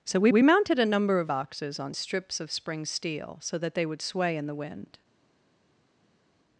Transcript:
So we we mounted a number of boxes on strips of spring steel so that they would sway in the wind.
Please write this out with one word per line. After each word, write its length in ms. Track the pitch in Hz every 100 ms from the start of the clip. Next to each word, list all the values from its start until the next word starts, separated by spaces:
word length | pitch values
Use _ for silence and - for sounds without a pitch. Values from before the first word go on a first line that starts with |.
So 140 | - 190
we 120 | 214
we 120 | 220
mounted 360 | 277 370 403 277
a 80 |
number 340 | 220 202 202 190
of 120 | 160
boxes 540 | 135 139 - 147 147
on 140 | 139
strips 480 | 156 - 190 185 -
of 100 | 156
spring 340 | - - 160
steel 540 | 156 - 175 151 - 156
so 180 | - 170
that 160 | 165
they 120 | 180 160
would 160 | 156
sway 340 | - 185 175 160
in 100 | 147
the 80 |
wind. 440 | 147 147 - - - _ _ _ _ _ _ _ _ _ _ _ _ _ _ _